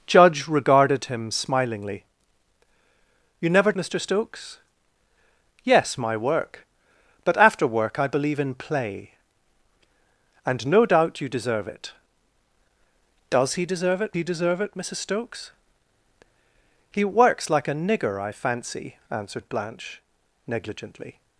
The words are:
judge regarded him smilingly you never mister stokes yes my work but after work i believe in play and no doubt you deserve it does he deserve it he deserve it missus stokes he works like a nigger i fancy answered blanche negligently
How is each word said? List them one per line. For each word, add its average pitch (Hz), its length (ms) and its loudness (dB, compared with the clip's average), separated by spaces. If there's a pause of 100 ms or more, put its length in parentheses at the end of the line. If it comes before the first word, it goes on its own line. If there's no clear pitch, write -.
judge 175 400 6
regarded 139 580 4
him 113 260 -6
smilingly 107 720 -4 (1400)
you 165 100 0
never 190 240 4
mister 180 260 -4
stokes - 580 -4 (1040)
yes 240 340 4
my 113 200 -2
work 139 480 -4 (580)
but 170 140 2
after 208 300 6
work 110 320 -2
i 139 80 0
believe 147 320 -2
in 135 140 -4
play 104 580 -8 (1300)
and 123 200 -2
no 202 200 4
doubt 165 360 2
you 139 60 -6
deserve 113 400 -4
it - 240 -16 (1400)
does 131 240 0
he 180 120 -4
deserve 180 360 -2
it 214 140 -8
he 170 120 -4
deserve 175 380 -4
it - 140 -8
missus - 240 -10
stokes - 520 -8 (1400)
he 202 120 -2
works 208 460 4
like 151 180 2
a 147 60 -2
nigger 151 480 -2
i 104 100 -6
fancy - 680 -6 (120)
answered 107 400 -8
blanche - 520 -10 (440)
negligently 110 720 -10 (240)